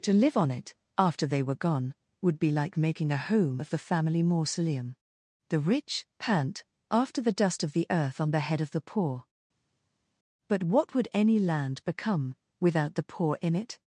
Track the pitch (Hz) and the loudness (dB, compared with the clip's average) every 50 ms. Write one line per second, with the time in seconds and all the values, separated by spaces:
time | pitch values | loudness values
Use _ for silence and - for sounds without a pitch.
0 | - 208 196 202 233 302 - 233 165 135 127 - - - - _ _ _ _ - | 2 4 4 6 6 4 4 4 2 2 0 -4 -10 -14 -20 _ _ _ _ 2
1 | 190 175 151 - 160 139 143 139 135 131 135 - - 170 156 135 127 131 139 _ | 2 2 2 0 -2 0 0 0 0 -2 -4 -2 -2 0 0 0 -2 -4 -8 _
2 | _ _ _ _ - 180 156 151 170 156 151 151 147 - - 160 156 160 156 - | _ _ _ _ 0 0 0 2 0 0 2 0 -2 -2 0 0 0 0 0 -2
3 | 160 147 143 131 - - 214 220 180 139 127 131 151 - - 156 - - 180 165 | -2 -2 -2 -2 -2 0 2 2 2 2 -2 -4 -6 -4 -6 -6 -2 -2 0 0
4 | 156 160 160 170 170 170 175 165 156 147 - - 170 165 147 127 123 123 127 _ | 0 0 2 2 2 2 2 0 0 -2 -2 -2 -2 -2 -2 -4 -6 -8 -12 _
5 | _ _ _ _ _ _ _ _ _ _ 165 156 143 165 240 294 - - - - | _ _ _ _ _ _ _ _ _ _ -2 0 2 2 0 0 -2 -6 -10 -10
6 | - _ _ _ - - 214 160 135 139 - - - _ _ _ _ _ - 226 | -10 _ _ _ -2 0 0 0 0 -2 -6 -10 -16 _ _ _ _ _ 0 0
7 | 262 - - - 226 233 190 - 208 185 - - 175 151 - 170 - - 170 170 | 0 0 -4 -2 0 0 2 2 0 0 2 -2 -4 -2 -2 -2 0 0 0 0
8 | 147 131 - - 156 151 151 156 143 143 160 151 156 147 - 160 - - - 220 | 0 -2 -2 -2 -2 0 0 0 0 0 -2 -2 -2 -2 -4 -6 -6 -4 -2 -2
9 | 180 143 127 127 - _ _ _ _ _ _ _ _ _ _ _ _ _ _ _ | -2 -2 -4 -6 -12 _ _ _ _ _ _ _ _ _ _ _ _ _ _ _
10 | _ _ _ _ _ _ _ _ _ _ 208 185 185 165 190 277 330 - - 262 | _ _ _ _ _ _ _ _ _ _ -2 -2 0 2 2 2 0 0 -2 -2
11 | 214 - - 202 214 226 226 214 196 175 160 151 139 131 131 - _ 180 170 - | -2 0 0 2 2 4 4 2 2 0 0 -2 -2 -4 -6 -6 _ -8 -8 -4
12 | - 220 202 156 135 131 131 _ _ _ _ _ 180 175 165 160 147 147 - - | -2 -2 -2 0 -2 -4 -8 _ _ _ _ _ 0 2 2 2 0 0 -2 -6
13 | 151 - - - 175 151 147 - - 170 165 180 226 - - _ _ _ _ | -6 -6 -6 -2 -2 -2 0 0 0 0 0 -2 -2 -6 -14 _ _ _ _